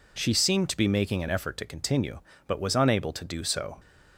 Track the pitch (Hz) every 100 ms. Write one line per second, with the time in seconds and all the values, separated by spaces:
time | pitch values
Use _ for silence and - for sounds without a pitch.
0 | _ - - 113 - 190 180 - 104 101
1 | 101 98 80 95 - - - 80 - 139
2 | 78 - - - - 95 98 123 135 104
3 | 78 - 87 85 85 - 53 - - _
4 | -